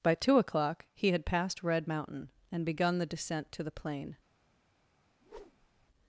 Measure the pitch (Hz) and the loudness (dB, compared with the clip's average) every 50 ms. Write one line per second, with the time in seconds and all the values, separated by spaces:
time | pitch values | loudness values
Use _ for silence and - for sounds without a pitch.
0 | - 170 165 - - - 277 254 180 - - 156 147 147 170 _ - _ _ - | 4 2 2 2 4 6 6 6 6 4 0 0 0 0 -4 _ -14 _ _ 0
1 | - 196 175 170 151 - 185 170 180 190 - - - 170 165 165 156 170 156 156 | 2 2 2 2 0 0 0 0 0 -2 -4 -4 -2 0 0 0 0 -2 -4 -4
2 | 143 - - 139 135 131 _ _ _ _ - 170 165 160 160 151 180 175 180 180 | -4 -6 -10 -10 -10 -12 _ _ _ _ -6 -4 -2 -2 0 2 2 2 2 0
3 | 175 147 - 156 - - 170 156 151 _ - - 156 151 _ - - 160 147 139 | -2 -2 -4 -8 -4 -4 -4 -4 -4 _ -8 -8 -8 -8 _ -8 -8 -6 -6 -6
4 | 143 - 143 _ _ _ _ _ _ _ _ _ _ _ _ _ _ _ _ _ | -8 -10 -14 _ _ _ _ _ _ _ _ _ _ _ _ _ _ _ _ _
5 | _ _ _ _ _ _ - - - - _ _ _ _ _ _ _ _ _ _ | _ _ _ _ _ _ -20 -20 -20 -20 _ _ _ _ _ _ _ _ _ _
6 | _ | _